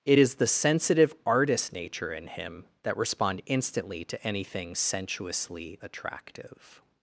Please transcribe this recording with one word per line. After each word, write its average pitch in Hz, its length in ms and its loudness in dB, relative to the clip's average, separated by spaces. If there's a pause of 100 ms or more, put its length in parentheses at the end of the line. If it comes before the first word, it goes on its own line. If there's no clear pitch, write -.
It 139 160 8
is 131 200 8
the 123 100 4
sensitive 160 680 4 (120)
artist 123 460 2
nature 85 400 -8
in 80 160 -10
him 87 380 -12 (160)
that 104 160 -4
respond 101 480 -2
instantly 98 600 -4
to - 220 -10
anything 95 480 -6
sensuously 87 1040 -6
attractive. - 1000 -14 (180)